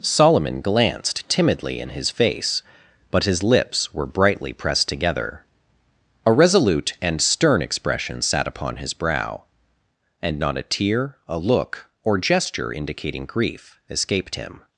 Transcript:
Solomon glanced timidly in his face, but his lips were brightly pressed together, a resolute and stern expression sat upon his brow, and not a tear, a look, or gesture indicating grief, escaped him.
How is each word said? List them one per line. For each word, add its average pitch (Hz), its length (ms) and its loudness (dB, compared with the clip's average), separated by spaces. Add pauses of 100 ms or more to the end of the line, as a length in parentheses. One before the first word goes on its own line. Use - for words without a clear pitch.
Solomon 87 600 4
glanced - 680 0
timidly 131 500 0
in 123 100 -8
his 135 200 -6
face, - 540 -2 (480)
but 92 140 2
his 92 180 0
lips - 500 0
were 76 120 -4
brightly 71 480 0
pressed - 340 -2
together, 73 580 -4 (800)
a 113 60 8
resolute 127 720 4
and 82 200 0
stern 131 400 2
expression 62 600 -4
sat 65 260 0
upon 64 300 -6
his 67 160 -8
brow, 60 500 -4 (800)
and 80 160 -4
not 73 200 -2
a 71 60 -6
tear, 117 520 -2 (120)
a 82 100 -4
look, 90 500 -2 (160)
or 104 140 2
gesture 90 540 -2
indicating 71 560 -6
grief, - 520 -6 (120)
escaped - 460 -4
him. - 260 -12 (160)